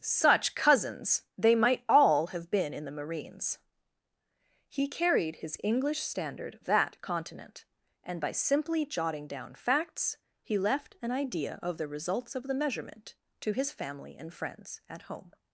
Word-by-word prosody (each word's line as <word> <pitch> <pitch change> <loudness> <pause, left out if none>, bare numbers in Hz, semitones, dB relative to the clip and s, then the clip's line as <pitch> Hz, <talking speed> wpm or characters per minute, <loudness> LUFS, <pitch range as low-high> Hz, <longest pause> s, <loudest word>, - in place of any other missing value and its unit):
Such - - +5
cousins! - - +4
They 225 0 +6
might 240 +2 +4
all 155 - +7
have 170 -1 -8
been 185 -7 0
in 150 - -7
the 145 +1 -9
Marines. 150 +1 -5 1.1
He 280 0 -1
carried 285 - +1
his 155 -1 -7
English 265 +8 +1
standard - - -5
that - - +2
continent, - - -7 0.4
and 180 -1 -7
by 145 - -2
simply 305 +3 +1
jotting 165 - -4
down 140 -2 -9
facts, 290 +7 0 0.2
he 210 - -1
left 265 +9 -1
an 235 +1 -3
idea 250 - -3
of 175 -1 -4
the 155 - -3
results 175 +11 -4
of 260 - -4
the 270 0 -2
measurement 265 -6 -4 0.3
to 215 - 0
his 270 +6 -1
family 140 - -9
and 165 +2 -12
friends - - -8
at - - -12
home. - - -12
210 Hz, 155 wpm, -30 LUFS, -, 1.1 s, all